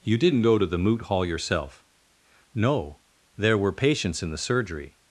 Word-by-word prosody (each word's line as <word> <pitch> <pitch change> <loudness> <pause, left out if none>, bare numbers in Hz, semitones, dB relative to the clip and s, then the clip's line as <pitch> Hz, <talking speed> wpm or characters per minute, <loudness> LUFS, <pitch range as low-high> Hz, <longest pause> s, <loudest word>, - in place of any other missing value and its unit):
"You 110 +1 +1
didn't 135 -5 +4
go 115 -1 +5
to 100 - +2
the 90 -1 -3
Moot 110 +5 +1
Hall 95 -4 -1
yourself?" 85 -2 -4 0.7
"No; 75 0 -1 0.4
there 110 +1 +3
were 100 -1 +1
patients 100 - 0
in 85 - -5
the 75 - -8
surgery." 85 - -3
100 Hz, 175 wpm, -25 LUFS, 85-115 Hz, 0.7 s, go